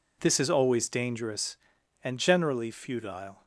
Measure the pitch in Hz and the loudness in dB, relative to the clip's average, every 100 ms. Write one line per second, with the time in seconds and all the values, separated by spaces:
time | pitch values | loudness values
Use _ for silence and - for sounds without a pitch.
0 | _ _ 170 - 139 156 131 120 - 123 | _ _ 0 2 2 4 4 2 0 -2
1 | 123 117 113 104 - - _ _ _ _ | -4 -4 -6 -6 -8 -8 _ _ _ _
2 | 131 127 - 180 160 123 117 - - 120 | -8 0 4 4 4 0 -4 -8 -8 -6
3 | 104 92 98 98 | -6 -10 -12 -14